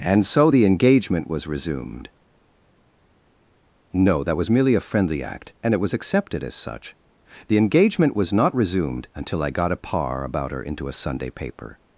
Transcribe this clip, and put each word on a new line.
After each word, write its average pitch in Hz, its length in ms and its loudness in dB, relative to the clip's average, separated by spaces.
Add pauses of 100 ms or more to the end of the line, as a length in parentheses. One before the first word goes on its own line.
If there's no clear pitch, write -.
And 95 220 4
so 147 240 4
the 135 180 6
engagement 98 600 4
was 78 200 -6
resumed?"" 67 600 -8 (1800)
No; 90 300 4
that 78 140 -2
was 85 120 -2
merely 127 260 4
a 98 60 2
friendly 80 420 0
act, 50 380 -12
and 113 140 0
it 90 60 -2
was 95 120 -2
accepted 190 500 -4
as 64 120 -10
such. - 400 -14 (540)
The 107 80 4
engagement 156 580 4
was 98 180 0
not 123 220 2
resumed 85 600 -2
until - 280 -4
I 71 80 -2
got 87 220 -2
a' 87 40 -2
par' 67 460 -4
about 69 300 -6
her 65 100 -8
into 71 240 -8
a 67 60 -8
Sunday 65 380 -6
paper. 58 480 -14 (180)